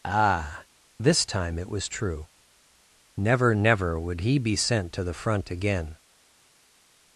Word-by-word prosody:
Ah, 95 -6 +1 0.4
this - - +5
time 85 -3 -4
it 90 - -9
was 100 -2 -4
true, 85 -8 -6 0.9
never, 120 +4 +3
never 100 -6 +3
would 85 +1 -6
he 125 +9 +2
be 110 -6 -1
sent 100 -6 +1
to 95 - -4
the 90 -1 -5
front 105 0 -3
again! 90 -4 -3
95 Hz, 135 wpm, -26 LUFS, 85-110 Hz, 0.9 s, this